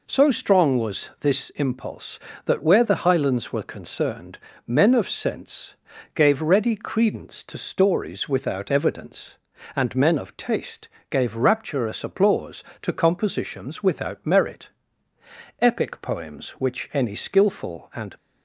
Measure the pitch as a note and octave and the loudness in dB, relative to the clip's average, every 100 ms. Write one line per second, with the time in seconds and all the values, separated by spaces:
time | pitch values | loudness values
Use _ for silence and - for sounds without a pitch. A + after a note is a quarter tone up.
0 | - - D4 - - F#3+ D#3 B2+ A2+ G2 | -4 4 4 4 4 4 6 2 0 -6
1 | - _ D3 C3+ - - C#3 - G2+ F2+ | -10 _ 0 0 -4 -4 -2 -2 -8 -10
2 | - - - - - D3+ D#3 G#3 A#3 F3+ | -14 -16 -18 -8 -2 0 4 4 4 2
3 | F3 F3 C#3 B2+ - A2+ - G#2 F2+ - | 4 4 2 0 -2 -6 -6 -12 -12 -4
4 | C#3+ A2 F2+ - - - - B2 G#3 B3+ | -4 -4 -14 -18 -20 -18 -2 4 6 4
5 | - - - E2 F#2+ - - _ _ - | 0 -4 -4 -6 -12 -16 -16 _ _ -20
6 | - - D3 C3+ D#3 G3+ A3 G#3+ - - | -12 2 4 4 2 2 2 -4 -4 0
7 | A3+ A2+ F2+ - - - - - G3 D#3+ | 0 0 -12 -16 -14 -12 -10 2 2 2
8 | D#2+ F#2 - C3+ A#2+ G2 G2+ C#3+ D#3 - | -2 -8 -2 0 0 -4 0 2 2 -2
9 | - - - - _ _ - - B2 B2+ | -14 -18 -20 -20 _ _ -8 -2 -2 2
10 | D3 D#3 F#2+ - - A3+ - - - _ | 2 2 -4 -12 -4 -4 -4 -16 -20 _
11 | _ C#3 B2 A2 C#3 A3 - C#3 A2 - | _ -2 -2 2 2 2 -2 -4 -4 -4
12 | - - G3+ C#3+ D2+ - - - - - | -10 0 2 2 -4 -14 -20 -8 -8 2
13 | E3 F3 G#3+ - G2 - G#2 - F#3+ - | 2 2 -2 -2 -6 -8 -12 -2 -2 -2
14 | F2+ G2+ - F#3+ - - - _ _ _ | -6 -6 2 2 2 -6 -20 _ _ _
15 | _ _ - - - _ A#3+ A#3 C#3+ - | _ _ -20 -20 -20 _ 2 2 -4 -4
16 | - G2 D#2+ D2 - - C3 - - C#3+ | -6 -6 -6 -12 -14 -4 -4 -2 -6 -2
17 | A#2 G2+ - G3 G3+ - G2 E2 - - | -2 -4 0 2 2 0 -10 -10 -12 -10
18 | G#2+ - _ _ | -10 -12 _ _